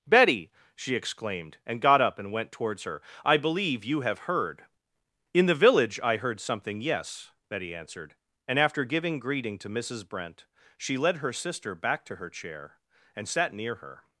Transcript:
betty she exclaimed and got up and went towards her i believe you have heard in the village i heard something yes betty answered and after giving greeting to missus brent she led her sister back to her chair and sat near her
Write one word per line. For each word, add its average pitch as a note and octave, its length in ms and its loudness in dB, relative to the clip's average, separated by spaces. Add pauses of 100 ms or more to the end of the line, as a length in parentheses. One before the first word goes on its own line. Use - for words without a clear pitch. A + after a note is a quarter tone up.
betty D3 440 6 (240)
she C3 200 -4
exclaimed F#2+ 680 -6
and A#2 180 -6
got C#3+ 200 8
up G#2+ 160 2
and G2+ 140 -8
went A2 200 -4
towards G#2+ 340 -6
her D#2+ 180 -8 (200)
i D3+ 140 4
believe D3+ 480 -2
you C#3+ 160 -2
have A2 240 -2
heard G#2 400 -4 (640)
in F3+ 140 6
the F3 80 4
village D3 460 6
i A#2 180 0
heard A2+ 220 -4
something G#2 420 -4
yes A#2+ 520 -6 (160)
betty F#2 260 -6
answered D#2+ 400 -14 (320)
and B2+ 100 0
after D3 260 2
giving D#3+ 360 -2
greeting A#2 400 -6
to G#2 100 -10
missus A2+ 340 -6
brent F2 440 -10 (280)
she - 220 -4
led E3 200 2
her C#3 160 -4
sister E3+ 420 -8
back B2 300 -4
to G2+ 100 -10
her F2 160 -12
chair D2+ 480 -14 (360)
and G#2 140 -8
sat E3 240 -2
near A2 220 -6
her C#2 280 -18 (160)